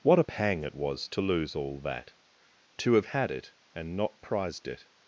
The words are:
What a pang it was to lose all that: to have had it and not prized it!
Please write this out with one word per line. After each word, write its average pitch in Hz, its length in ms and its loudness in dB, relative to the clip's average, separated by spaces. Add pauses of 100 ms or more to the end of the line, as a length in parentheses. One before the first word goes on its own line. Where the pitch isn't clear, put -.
What 160 140 8
a 170 60 4
pang 104 440 0
it 71 120 -8
was 69 340 -4
to - 140 -2
lose 85 340 0
all 71 240 -4
that: 67 320 -8 (680)
to 120 160 2
have 104 220 6
had 131 140 0
it 65 240 -8 (220)
and 82 200 -8
not - 260 -4
prized 95 440 -4
it! 64 220 -10 (200)